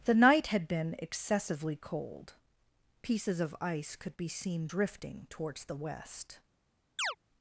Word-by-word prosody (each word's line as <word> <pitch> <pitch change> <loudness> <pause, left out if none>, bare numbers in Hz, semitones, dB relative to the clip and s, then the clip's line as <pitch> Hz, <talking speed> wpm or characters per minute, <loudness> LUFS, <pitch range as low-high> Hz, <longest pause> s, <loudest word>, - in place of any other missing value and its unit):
The 235 - +6
night 260 +7 +10
had 205 -6 +1
been 165 -1 -1
excessively 165 -2 -1
cold; 145 - -8 0.7
pieces 205 -6 0
of 165 -3 -1
ice 160 -4 -3
could 185 - -11
be 175 - -4
seen 165 -1 -3
drifting 190 +5 -3
towards 155 -5 -7
the - - -7
West. 150 +1 -9
175 Hz, 130 wpm, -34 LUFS, 160-205 Hz, 0.7 s, night